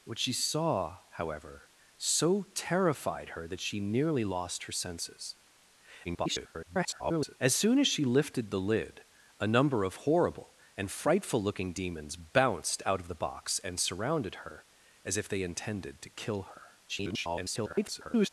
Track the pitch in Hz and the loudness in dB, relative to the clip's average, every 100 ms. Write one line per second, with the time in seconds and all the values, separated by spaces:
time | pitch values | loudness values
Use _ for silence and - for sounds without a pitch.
0 | - 113 - 120 - 151 165 110 82 90 | -8 -2 0 0 0 2 2 2 0 -6
1 | - - 82 76 71 69 - _ - _ | -14 -4 -4 -4 -10 -18 -20 _ -20 _
2 | - - 156 202 185 - - 175 185 135 | 0 4 4 2 0 -8 0 4 4 2
3 | - 76 73 - 82 92 - 104 101 113 | -2 -4 -8 -8 -8 -6 -4 -2 0 2
4 | 160 143 104 90 87 - - - 92 87 | 2 2 2 0 -2 -6 -6 -6 -6 -6
5 | - - - - - _ _ _ - - | -10 -10 -14 -14 -20 _ _ _ -20 -10
6 | 87 87 85 - - 82 - 90 175 - | -6 -2 -2 -2 -6 -12 -4 -2 -2 -2
7 | - 165 139 - 131 - 208 269 269 - | -2 0 -2 0 2 4 4 6 4 2
8 | 135 127 151 - 104 101 95 110 76 - | 4 4 4 -2 -2 -2 2 2 0 -10
9 | - - - _ 104 117 143 123 95 - | -20 -20 -20 _ 4 6 6 4 0 0
10 | - 170 117 76 - - - - 98 - | 2 4 2 0 -16 -20 -14 -6 -6 -2
11 | 147 190 - 127 101 - 92 87 92 82 | 2 2 2 2 2 0 -4 -2 -4 -4
12 | 76 82 82 131 131 90 - - 104 98 | -10 -12 2 4 4 2 -4 -2 0 0
13 | 87 85 76 67 - - 95 90 - 90 | -2 -4 -4 -4 -4 -4 -4 -2 -2 -2
14 | 117 165 98 - 80 78 - _ - - | 0 0 -2 -8 -14 -16 -20 _ -20 -12
15 | - 98 98 101 90 82 - 104 71 69 | -4 -4 -2 -2 -2 -4 -4 -6 -6 -12
16 | - - - 104 95 - - - - - | -16 -8 -4 -4 -4 -14 -20 -20 -10 -6
17 | 98 - - 85 92 - 107 - 214 - | -4 -4 -2 -4 -2 -2 0 0 -2 -6
18 | - 233 196 | 0 2 4